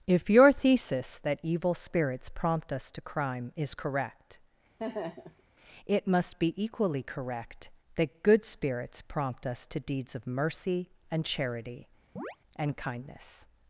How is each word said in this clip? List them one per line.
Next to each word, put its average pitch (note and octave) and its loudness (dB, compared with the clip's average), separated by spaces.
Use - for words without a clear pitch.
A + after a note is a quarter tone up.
If F3+ 4
your B3+ 12
thesis B3+ 0
that D3 -2
evil E3+ 0
spirits C#3 -2
prompt - -2
us - -8
to - -10
crime B2+ -6
is D3+ -4
correct, - -6
it G3 0
must F3+ 2
be E3 2
equally F3+ 0
correct B2 -8
that - 0
good G#3 8
spirits - -6
prompt C3+ -4
us B2 -6
to D#3 -6
deeds C3 -6
of A#2+ -8
mercy, D#3+ -2
and D#3+ -2
charity, B2 -4
and D3 -2
kindness. - -10